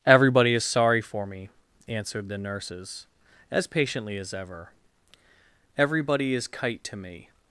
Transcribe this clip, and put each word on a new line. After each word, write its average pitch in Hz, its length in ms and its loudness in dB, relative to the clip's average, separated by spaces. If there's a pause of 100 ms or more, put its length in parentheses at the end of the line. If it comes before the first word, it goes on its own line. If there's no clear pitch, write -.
"Everybody 127 480 8
is 117 100 2
sorry 117 380 2
for 104 240 -8
me," 98 260 -14 (360)
answered 107 420 -8
the 101 80 -6
nurses, 101 680 -10 (460)
as 180 160 0
patiently 120 500 -4
as 98 160 -10
ever; 90 360 -12 (1080)
"everybody 143 560 0
is 123 140 -4
kite - 380 -6
to - 100 -10
me. 90 360 -14 (200)